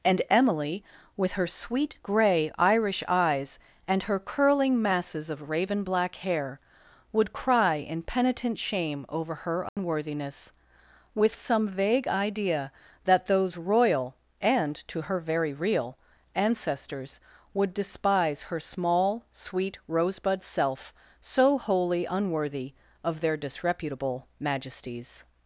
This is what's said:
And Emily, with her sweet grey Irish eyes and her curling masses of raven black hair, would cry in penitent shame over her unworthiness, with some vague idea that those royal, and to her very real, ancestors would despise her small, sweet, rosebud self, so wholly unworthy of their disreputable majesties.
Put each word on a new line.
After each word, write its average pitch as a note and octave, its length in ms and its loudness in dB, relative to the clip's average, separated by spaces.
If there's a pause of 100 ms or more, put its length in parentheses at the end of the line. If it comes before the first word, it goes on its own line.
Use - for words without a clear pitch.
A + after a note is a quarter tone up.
And F#3 260 4
Emily, F#3 540 2 (320)
with F#3+ 180 0
her F3+ 140 0
sweet - 540 -4
grey G3 560 2
Irish G3+ 500 2
eyes D#3 500 0 (280)
and F#3+ 180 0
her G3 160 0
curling C#4 600 2
masses F3+ 500 -2
of C#3+ 200 -8
raven F#3+ 340 0
black F3+ 320 -2
hair, D3 440 -4 (520)
would G#3+ 200 2
cry A3 440 4
in D#3+ 260 -4
penitent B3 560 0
shame D3+ 500 -4
over D#3+ 260 -4
her E3+ 280 -4
unworthiness, D3+ 920 -6 (640)
with A3 240 2
some A3 280 2
vague G3+ 400 2
idea G3 640 0 (340)
that F#3 220 4
those F#3+ 300 2
royal, F3 600 2 (240)
and F#3 360 2 (120)
to D#3+ 140 -4
her F#3 160 -2
very D#3+ 340 0
real, C#3+ 440 0 (380)
ancestors D#3+ 840 -2 (360)
would G3 180 0
despise F#3+ 720 0
her E3 160 -4
small, F#3 720 0
sweet, F#3+ 540 -4
rosebud F#3 560 0
self, - 500 -2 (280)
so C4+ 360 4
wholly F3+ 480 2
unworthy D3+ 680 -2 (280)
of D#3+ 180 -2
their D#3 160 2
disreputable C#3 920 -4 (120)
majesties. C3 840 -6 (220)